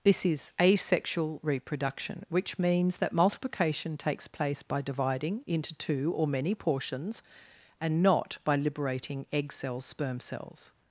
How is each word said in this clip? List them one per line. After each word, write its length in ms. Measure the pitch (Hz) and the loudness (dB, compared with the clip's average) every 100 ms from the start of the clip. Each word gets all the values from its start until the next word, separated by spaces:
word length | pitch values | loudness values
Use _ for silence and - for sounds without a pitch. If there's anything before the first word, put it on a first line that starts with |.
This 220 | 202 190 | 6 6
is 260 | 185 151 - - | 2 0 -4 4
asexual 800 | 180 202 - 175 - - 156 156 | 6 6 4 0 2 -2 -2 -2
reproduction, 800 | 156 135 - 139 139 - - - - | -2 -2 -2 -2 -2 -4 -10 -10 -2
which 280 | 170 190 - | -2 -2 0
means 400 | 180 175 180 - | 2 4 2 2
that 160 | - | 0
multiplication 840 | 165 190 - 262 - 165 151 165 151 | 4 4 2 -8 0 0 0 -6 -2
takes 300 | 156 - - | -2 -4 -8
place 360 | - 143 143 | -4 -2 -2
by 180 | - 139 | -4 -4
dividing 600 | 139 131 131 135 160 214 | -2 -2 -2 0 -2 -6
into 300 | 285 165 151 | -2 -2 -2
two 360 | - - 139 147 | -6 -4 0 0
or 100 | 175 | 0
many 300 | 151 135 151 | 0 0 -2
portions, 680 | 214 - 135 - 131 175 - - - - - - _ | -2 -2 -2 -4 -6 -6 -10 -14 -20 -20 -20 -20 _
and 220 | 160 160 | 0 4
not 380 | 190 147 - - | 6 4 0 -4
by 120 | - | 0
liberating 720 | 143 147 139 139 127 - 139 135 | 2 2 -2 -2 -2 -4 -8 -2
egg 220 | 147 147 | -2 -2
cells 320 | - 135 123 | -6 -4 -6
sperm 340 | - - 139 123 | -6 -4 -4 -4
cells. 540 | - - - - - _ _ | -6 -8 -10 -14 -20 _ _